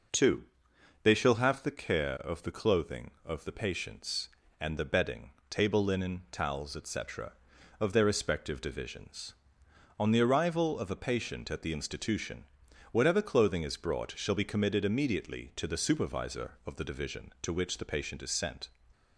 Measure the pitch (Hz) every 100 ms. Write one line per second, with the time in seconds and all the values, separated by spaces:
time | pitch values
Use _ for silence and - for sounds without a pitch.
0 | _ - 131 71 - _ _ _ - _
1 | 107 110 127 113 127 131 147 - - 85
2 | 71 65 - 85 - - 110 90 76 62
3 | 62 _ - 80 - - 104 85 - 52
4 | - - - _ _ _ 78 78 76 95
5 | - 57 57 _ _ - 104 104 98 95
6 | 92 90 - - 76 69 71 78 - -
7 | 55 - 55 _ _ - - - 107 113
8 | 104 101 - 76 - 69 73 69 60 -
9 | - - - - _ _ - - - -
10 | 107 117 120 135 175 165 165 151 95 95
11 | - 120 - 64 57 80 82 76 - 73
12 | - 101 - 58 - _ - - - 110
13 | 143 190 208 127 104 87 76 - 85 67
14 | 60 - - 98 98 104 101 104 98 117
15 | 143 90 - 64 60 - 85 80 - 92
16 | 85 65 64 60 60 - - 71 73 67
17 | 69 - - - - 85 90 - - 76
18 | - 76 - - 82 - - _ - _
19 | _